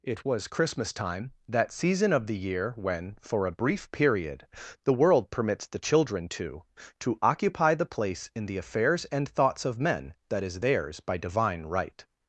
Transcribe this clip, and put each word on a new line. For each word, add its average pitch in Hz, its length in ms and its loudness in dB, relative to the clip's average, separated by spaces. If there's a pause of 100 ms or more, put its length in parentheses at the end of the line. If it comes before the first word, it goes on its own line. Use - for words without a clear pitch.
It 120 220 -6
was 123 220 0
Christmas - 460 -2
time; 95 380 -6 (160)
that 113 240 2
season 190 400 2
of 127 140 2
the 107 120 -4
year 95 380 -2
when, 92 460 -4
for 101 240 0
a 92 60 0
brief 135 400 -2
period, 92 560 0 (360)
the 135 120 4
world 139 340 6
permits 107 380 -2
the - 100 -10
children 104 520 2
to 80 340 -8 (380)
to 120 200 0
occupy 160 540 4
the 160 160 -4
place 98 440 -4
in 107 120 -6
the 95 100 -4
affairs 120 540 0
and 143 180 -2
thoughts - 340 2
of 117 160 -2
men 95 360 -2 (140)
that 101 120 -2
is 92 200 -4
theirs 104 420 0
by 92 160 -2
divine 90 480 -2
right. 85 400 -4 (220)